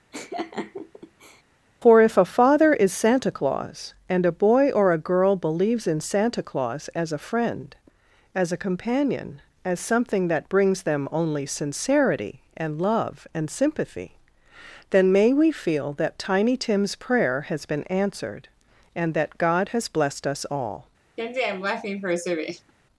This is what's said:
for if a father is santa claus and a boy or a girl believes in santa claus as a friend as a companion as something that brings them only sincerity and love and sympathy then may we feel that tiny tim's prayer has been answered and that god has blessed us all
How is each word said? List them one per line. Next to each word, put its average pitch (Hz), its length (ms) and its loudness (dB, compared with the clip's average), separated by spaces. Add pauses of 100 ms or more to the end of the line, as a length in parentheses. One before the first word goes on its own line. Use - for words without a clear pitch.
(1800)
for 226 180 10
if 226 160 4
a 208 80 8
father 294 500 6
is 190 180 2
santa 226 400 2
claus - 640 -6 (120)
and 180 160 0
a 175 80 4
boy 240 380 4
or 196 220 4
a 165 80 2
girl 185 360 2
believes 190 520 -2
in 156 120 0
santa 208 440 -2
claus 131 460 -6
as 165 220 -4
a 147 60 -4
friend 170 580 -6 (600)
as 180 160 0
a 170 120 -6
companion 202 800 -4 (240)
as 180 140 -4
something 220 480 0
that 160 200 -2
brings 190 360 2
them 143 280 -2
only 151 360 -2
sincerity 165 920 -2 (160)
and 156 240 -6
love 180 540 -2
and 160 160 -4
sympathy - 680 -4 (720)
then 190 200 4
may 214 220 4
we 311 180 4
feel 147 420 -4
that 151 260 -4
tiny 208 360 0
tim's 202 380 -2
prayer 147 560 -2
has 156 160 -6
been 151 200 -6
answered 185 640 -4 (460)
and 165 200 -2
that 160 240 -2
god 175 320 0
has 233 200 -4
blessed 147 380 -2
us 143 240 -6
all 123 380 -8 (2000)